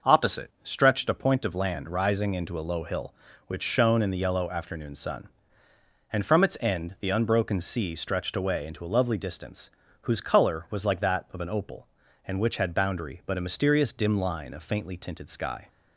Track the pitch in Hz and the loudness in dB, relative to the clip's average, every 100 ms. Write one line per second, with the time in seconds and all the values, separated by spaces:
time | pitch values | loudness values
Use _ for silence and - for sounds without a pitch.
0 | 127 156 107 - - _ - - 135 131 | 8 6 6 -2 -8 _ -12 4 4 6
1 | - 95 135 131 98 92 95 80 73 90 | -2 0 2 2 0 0 -2 -2 -4 0
2 | 98 98 104 92 85 85 80 85 80 87 | 2 2 0 -2 -2 -4 -2 -4 -2 -6
3 | - _ - - _ 92 - - 117 117 | -6 _ -20 -20 _ -4 0 4 6 6
4 | 101 92 92 92 87 90 - 82 73 73 | 2 2 0 0 -2 -4 -6 -8 -6 -6
5 | - 71 - _ _ _ _ _ _ _ | -4 -6 -12 _ _ _ _ _ _ _
6 | _ 107 - 160 190 - 113 90 85 92 | _ -4 4 4 4 2 -2 -2 -4 -4
7 | 95 104 110 113 110 98 - 123 92 82 | 0 0 4 2 2 0 0 0 -2 -4
8 | - 92 - 104 95 85 73 76 85 110 | -2 -2 -2 -4 -2 -2 -4 -8 0 0
9 | 123 104 92 - 60 - - _ _ _ | 2 -2 -4 -8 -10 -12 -14 _ _ _
10 | - 113 - 208 113 82 - 104 101 92 | -2 -2 4 4 4 0 -6 -2 0 0
11 | 98 90 - 87 85 104 - - - _ | 0 0 -4 -8 -4 -4 -6 -14 -16 _
12 | _ _ - 95 113 - 92 85 98 90 | _ _ -6 -2 -2 0 -2 0 0 -2
13 | 76 - - 92 87 - 143 147 143 - | -6 -10 -6 -4 -4 0 2 2 0 0
14 | 107 104 92 82 67 76 - 104 87 90 | 0 2 0 -4 -8 -14 -4 -4 -4 -10
15 | - 80 69 - 71 58 - _ _ | -8 -10 -8 -6 -6 -8 -14 _ _